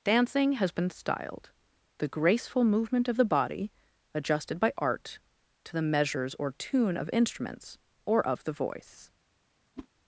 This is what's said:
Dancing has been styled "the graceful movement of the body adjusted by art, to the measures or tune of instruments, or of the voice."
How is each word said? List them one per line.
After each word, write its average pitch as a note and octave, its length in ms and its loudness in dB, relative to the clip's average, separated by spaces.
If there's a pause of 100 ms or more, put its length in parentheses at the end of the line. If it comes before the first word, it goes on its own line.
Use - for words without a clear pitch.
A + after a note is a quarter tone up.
Dancing B3 500 4
has G#3 180 0
been F3+ 180 -2
styled - 600 -6 (480)
"the D3+ 80 0
graceful F#3+ 560 2
movement A3+ 440 2
of A3+ 100 -2
the A#3+ 140 4
body C#3+ 400 0 (440)
adjusted D#3 440 -2
by G#3+ 160 2
art, - 440 -4 (440)
to - 100 -14
the E3 80 -2
measures D3 560 0
or C#3+ 140 -4
tune G#3+ 440 0
of D#3+ 180 -4
instruments, - 680 -2 (280)
or A3+ 180 2
of B2+ 200 -2
the D#3 80 -4
voice." - 580 -8 (960)